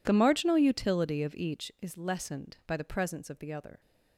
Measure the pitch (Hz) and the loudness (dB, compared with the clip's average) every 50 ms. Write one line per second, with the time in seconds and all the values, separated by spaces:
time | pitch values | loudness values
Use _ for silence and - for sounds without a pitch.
0 | _ - 202 208 220 269 302 - - 339 339 320 285 277 247 - - 202 185 175 | _ 4 4 6 6 6 4 4 2 4 4 6 6 4 4 2 0 0 2 2
1 | 170 156 151 147 147 147 - - 175 165 147 - - - _ _ - 175 - 170 | 0 0 0 -2 -2 -4 -4 -4 -4 -4 -4 -6 -10 -14 _ _ -12 -12 -10 -8
2 | 170 180 185 175 - - 147 139 - - - _ _ - 160 156 151 - - 202 | -4 -4 -4 -4 -6 -8 -8 -10 -10 -14 -18 _ _ -6 -6 -6 -6 -6 -2 -2
3 | 185 170 170 147 - - 143 _ - 147 151 147 143 - - - _ _ _ _ | -2 -2 -4 -10 -10 -12 -14 _ -10 -10 -10 -10 -10 -14 -20 -20 _ _ _ _
4 | _ _ _ | _ _ _